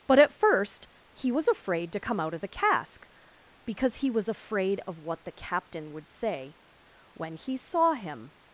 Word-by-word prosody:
But 270 0 +9
at 295 - +10
first 425 0 +3 0.2
he 255 -2 -2
was 305 - +1
afraid 175 - +1
to 205 - -2
come 215 +1 -2
out 160 +1 -2
of 165 - -6
the 200 - -5
cask, 420 - +1 0.6
because 240 +2 0
he 275 - +1
was 225 -4 0
afraid 200 -3 -1
of 180 -4 -9
what 165 +1 -7
the - - -9
captain 165 -4 -6
would 155 0 -12
say 150 - -4 0.6
when 160 0 -8
he 260 +11 -5
saw 330 +5 +3
him. 150 - -9
200 Hz, 185 wpm, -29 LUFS, 165-260 Hz, 0.6 s, at